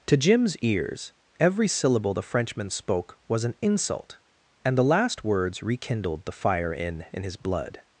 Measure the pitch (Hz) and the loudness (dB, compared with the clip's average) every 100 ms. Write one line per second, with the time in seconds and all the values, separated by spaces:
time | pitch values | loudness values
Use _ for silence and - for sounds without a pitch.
0 | - 143 147 240 233 156 117 95 69 - | 4 4 6 4 4 0 0 0 -2 -6
1 | - _ _ _ 165 196 220 - 139 117 | -12 _ _ _ 2 4 0 2 2 2
2 | 101 98 - 120 117 - 101 - - 90 | 2 -2 -2 -2 -2 -6 -6 -6 -2 -2
3 | 87 - - 113 117 - 208 208 - - | -2 -18 -4 -2 -2 -2 0 0 -2 -6
4 | - - _ _ _ _ 131 131 131 170 | -8 -20 _ _ _ _ 0 2 4 4
5 | 240 - 107 98 92 87 104 123 - 113 | 2 -2 0 0 0 -4 -4 -4 -4 -4
6 | 95 78 - - 107 90 85 82 85 82 | -2 -6 -8 -2 0 0 -2 -4 -6 -6
7 | 82 - 95 92 95 87 62 - _ _ | -10 -8 -8 -8 -4 -4 -6 -14 _ _